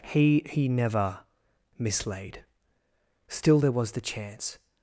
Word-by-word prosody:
He 150 0 +4
he 145 -1 0
never 110 -6 0 0.6
mislaid. 100 -3 -4 0.9
Still 155 -2 +4
there 145 -1 +4
was 120 -4 -2
the 125 - -5
chance. 105 -3 -7
120 Hz, 110 wpm, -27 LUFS, 105-145 Hz, 0.9 s, He